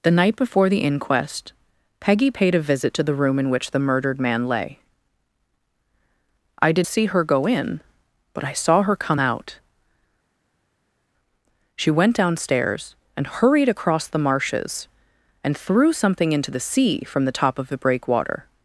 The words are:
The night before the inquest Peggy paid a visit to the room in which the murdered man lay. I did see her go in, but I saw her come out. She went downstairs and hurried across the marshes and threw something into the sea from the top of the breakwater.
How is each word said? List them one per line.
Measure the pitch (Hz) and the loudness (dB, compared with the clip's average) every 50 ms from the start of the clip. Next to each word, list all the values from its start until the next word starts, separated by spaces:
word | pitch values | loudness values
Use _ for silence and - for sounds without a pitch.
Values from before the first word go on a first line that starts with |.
| - | 2
The | 170 | 4
night | 170 175 180 208 220 | 4 4 4 2 2
before | - 269 233 - 202 190 | 0 -4 0 2 2 2
the | 190 202 - | 4 2 0
inquest | - 143 143 143 - - 139 120 - - - - _ - _ _ _ _ _ _ _ _ _ _ | 0 -2 -2 -4 -2 0 -2 -2 -2 -4 -12 -14 _ -16 _ _ _ _ _ _ _ _ _ _
Peggy | - - 208 208 262 277 | 0 0 2 2 2 0
paid | 240 - 196 180 175 | 0 0 0 2 2
a | 170 | 0
visit | 151 143 143 131 - 123 - | 0 0 -2 0 0 -2 0
to | - 151 | 0 -2
the | 151 147 | -2 0
room | 139 143 135 135 | 0 0 0 2
in | 139 135 135 | 0 0 0
which | 127 127 - - | -2 -2 -4 -4
the | - | -4
murdered | 139 139 139 131 131 131 139 131 139 | -2 0 0 0 0 -2 -4 -4 -2
man | 131 120 117 117 123 | -2 -2 -2 -2 -2
lay. | 123 123 110 87 - - _ _ _ _ _ _ _ _ _ _ _ _ _ _ _ _ _ _ _ _ _ _ _ _ _ _ _ _ _ _ _ _ _ _ _ _ - | -2 -2 -4 -4 -8 -12 _ _ _ _ _ _ _ _ _ _ _ _ _ _ _ _ _ _ _ _ _ _ _ _ _ _ _ _ _ _ _ _ _ _ _ _ 0
I | - 160 | 2 2
did | 165 180 170 | 4 2 0
see | - - 220 220 | 0 0 -2 -2
her | 196 175 185 165 | 0 0 -2 0
go | 156 147 135 139 | 2 0 0 2
in, | 208 247 151 - - - 156 - _ _ _ _ _ _ _ _ _ _ | 0 -2 -2 -2 -4 -8 -10 -12 _ _ _ _ _ _ _ _ _ _
but | - 139 | -8 -8
I | 139 143 | -6 -8
saw | - - - 165 196 202 | -4 0 2 4 4 4
her | 196 202 | 0 -2
come | - - - 156 | -4 -2 -2 0
out. | 139 135 127 113 - - - - - _ _ _ _ _ _ _ _ _ _ _ _ _ _ _ _ _ _ _ _ _ _ _ _ _ _ _ _ _ _ _ _ _ _ _ _ _ _ _ _ _ _ _ | 0 0 -2 -2 -4 -8 -16 -20 -20 _ _ _ _ _ _ _ _ _ _ _ _ _ _ _ _ _ _ _ _ _ _ _ _ _ _ _ _ _ _ _ _ _ _ _ _ _ _ _ _ _ _ _
She | - - 160 | -2 0 2
went | 151 156 185 226 233 | 2 4 2 4 4
downstairs | - 190 175 170 160 - - 139 123 - - 101 - - - _ _ _ _ _ | 2 2 2 0 -2 -2 0 0 0 0 -2 -4 -6 -10 -16 _ _ _ _ _
and | - 143 - | -8 -8 -8
hurried | - - 226 254 294 294 285 247 | -2 2 4 4 6 4 4 2
across | 208 - - 180 160 160 - - | 0 0 0 0 0 0 -2 -4
the | - 156 | -2 0
marshes | 147 139 135 135 - - - - - - - - - _ _ _ _ _ _ _ _ _ _ _ - | 0 2 0 0 -2 -2 -4 -4 -6 -6 -10 -12 -12 _ _ _ _ _ _ _ _ _ _ _ -4
and | 143 147 | -4 -4
threw | - - - 190 233 285 330 | -4 -4 0 2 4 4 2
something | 311 - - 196 185 - 170 160 | 2 2 0 0 2 2 0 0
into | 151 147 139 - | 0 0 -2 -4
the | - 127 | -6 -8
sea | - - - 262 269 214 147 - - | -6 -2 0 2 2 2 0 -2 -6
from | - - 143 135 | -4 -2 -2 -2
the | 131 127 - | 0 0 0
top | 151 131 - - | 0 0 0 -2
of | 131 - | -8 -8
the | 147 135 | -8 -2
breakwater. | - 131 127 123 - - 120 117 - - - - - _ _ _ | 0 0 0 0 -2 -2 -2 0 0 -4 -8 -10 -12 _ _ _